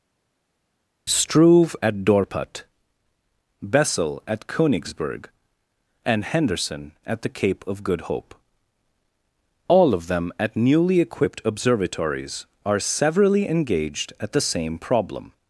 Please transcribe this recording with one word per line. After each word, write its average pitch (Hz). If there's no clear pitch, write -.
Struve 170
at 104
Dorpat, 98
Bessel 101
at 110
Königsberg, 80
and 110
Henderson 87
at 110
the -
Cape -
of 98
Good 87
Hope -
all 170
of 85
them 87
at 110
newly 165
equipped -
observatories 90
are 101
severally 196
engaged 95
at -
the 143
same 82
problem. 80